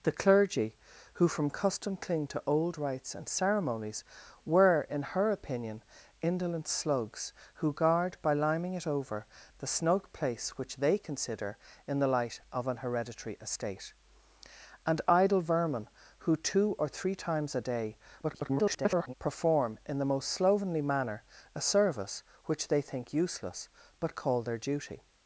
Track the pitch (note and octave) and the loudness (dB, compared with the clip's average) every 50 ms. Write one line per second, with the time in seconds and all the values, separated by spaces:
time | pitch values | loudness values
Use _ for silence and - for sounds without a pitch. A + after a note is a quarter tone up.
0 | - E3 - - - G3 G3 G3+ G3+ G3 - C3+ G#2+ A2 - _ - - - - | 0 -2 -2 2 6 6 8 8 6 4 2 0 0 0 -2 _ -20 -20 -20 -20
1 | - - _ - F3 D#3+ - - D3 D3 - - - G3 - - - G3+ G3 - | -20 -20 _ 2 2 4 4 0 -2 -2 0 0 0 0 0 0 -6 -6 -6 -6
2 | - - F3 D#3 D3 C#3 - C#3 - - D3 D#3 D#3+ F3 E3 D3+ D3 C#3 C3 C3 | -4 -2 -2 -2 -2 -2 -6 -4 0 2 2 2 2 0 -2 -4 -4 -4 -4 -6
3 | - - - - - - - - F#3+ G3 G#3+ G#3 F3+ C3+ A#2 A2 G#2+ G#2+ A2 - | -8 -10 -10 -10 -8 -6 -2 0 2 2 2 2 0 -2 -2 -2 -4 -6 -8 -10
4 | - - - - - - - - _ - D#3 F#3 G3 F#3+ E3+ D3+ - - - D3 | -12 -14 -20 -20 -20 -20 -20 -14 _ 2 6 8 8 8 6 4 2 0 -4 -4
5 | C3+ - - F#3+ G3+ A3 G#3 - - - C3 A#2+ A#2+ A2 A2 A2 _ _ - - | -4 -2 -2 0 2 2 0 -2 -4 -6 -4 -4 -4 -6 -8 -10 _ _ -20 -20
6 | - - _ _ - E3+ F#3 F3+ F3+ F3 E3+ D#3+ D#3 - - - - D#3 C#3+ C3 | -20 -20 _ _ -2 -2 0 0 -2 -2 -4 -4 -4 -4 -6 -4 0 0 0 0
7 | A2+ G#2+ - - - - _ - - - _ - - D3+ C#3+ - D#3+ D#3+ E3 E3+ | 0 -4 -6 -10 -12 -12 _ -18 -20 -20 _ -2 -2 -2 2 2 2 4 4 4
8 | F3 F#3 F3+ - - D#3 D3 D3 D3 D3+ D#3 E3 F3 F3+ F#3 F3+ - E3 D3 C#3+ | 0 -2 -4 -2 0 0 2 2 2 0 0 0 -2 -4 -6 -4 -2 -2 -2 -2
9 | C3 - G#2+ G#2 G#2 _ - - - - - - - B2 - - E3 D#3+ F3+ G3 | -2 -4 -6 -6 -6 _ -20 -20 -20 -20 -14 -10 -6 -4 -4 0 2 2 2 2
10 | - - - - D#3+ C3 A#2 A2 - - - - B2+ - - B2+ C3+ D3 F#3+ G#3 | 0 -8 -8 -2 -2 -2 -2 -4 -8 -10 -6 -8 -8 -8 -4 0 2 2 2 2
11 | - - C#3+ - - - A2+ G2 G#2+ G2+ A2 _ - - - - _ - C#3+ C#3 | 0 -6 -6 -6 -4 -6 -4 -4 -4 -6 -6 _ -18 -20 -20 -16 _ -4 0 2
12 | C#3 C3+ C3 B2 A#2+ A2+ - - - - - B2+ A#2+ C3 B2 A#2+ C3 B2 A#2+ A#2 | 2 4 4 2 0 -2 -6 -14 -16 -6 -6 -4 -2 -2 -4 -4 -4 -2 -2 -2
13 | A#2 B2 A#2 - - A2+ G#2 - A2 - - - - G#2+ F#2+ - - - - _ | -4 -4 -8 -10 -10 -10 -10 -8 -8 -10 -8 -6 -6 -6 -6 -8 -12 -16 -16 _
14 | _ - - - _ - _ _ - - - - - - - - _ D#3+ D#3+ D#3 | _ -20 -20 -20 _ -20 _ _ -20 -20 -20 -20 -20 -20 -20 -6 _ 0 0 2
15 | - - F3 F3+ F#3+ G3 G3+ F#3+ E3+ D#3+ E3 E3 E3+ D#3+ C#3 A2+ G#2 - _ - | 4 4 6 6 6 4 4 2 2 2 2 2 2 0 -2 -4 -6 -10 _ -20
16 | - - - _ - E3+ D#3+ D3+ - - - G3 G#3 G#3+ F#3 - D3+ C#3+ - - | -20 -20 -20 _ 0 0 0 2 0 0 2 2 2 2 2 0 -2 -4 -2 -4
17 | - F#3 F#3+ - - - D#3+ D3+ D3+ C#3+ - B2+ A#2 C3 A#2+ A#2 A2+ A2 A2 _ | -4 -4 -4 -2 -4 -2 -2 -2 -2 -2 -4 -4 -2 -2 -2 -2 -4 -4 -8 _
18 | - - - - - D#3 - - D3 - C3+ C3+ G#3+ G3+ - - C#3 G3+ - E3+ | -20 -20 -20 -4 -4 -4 -4 -4 -2 -2 0 2 2 0 0 0 0 2 2 2
19 | - - B2+ _ - D3+ - - - E3 D#3+ D3+ B2+ A2+ A2 - _ - C#3+ C#3 | 0 -2 -10 _ -4 -4 -4 2 2 4 4 4 2 0 -4 -8 _ -6 -2 -2
20 | C#3 C#3 C#3 C3+ C3 - - - F#3 F#3 G3+ G#3 G3+ F#3 E3 D#3 C#3+ C#3+ C#3 C#3 | 0 0 0 0 -2 -6 -2 2 4 4 4 2 0 -2 -2 -2 0 0 0 0
21 | C3 A#2 G#2 A2 - _ - - - - _ D3 - - - G3+ G#3 F#3+ C#3+ G#2+ | -2 -2 -6 -8 -12 _ -20 -20 -20 -12 _ -6 -4 2 4 4 4 4 0 -2
22 | G2 - - - _ _ - _ _ - D#3 - - - D#3 D3 C#3 - - B2+ | -6 -8 -8 -12 _ _ -20 _ _ -4 -4 -4 0 0 0 0 0 -2 -8 -8
23 | A#2+ - - D3+ F3 F3+ - - - F2+ - - - - _ - - - _ _ | -8 -2 0 0 0 0 -2 -8 -10 -10 -10 -10 -16 -16 _ -20 -20 -20 _ _
24 | E3+ D#3 - - - C#3+ B2+ B2 A2+ A#2+ A#2 A2 - C#3 C#3+ D3 - - - - | -6 -4 -4 -2 0 0 0 0 0 -2 -6 -4 -2 -2 -2 -2 -4 -8 -14 -14
25 | _ _ _ _ _ | _ _ _ _ _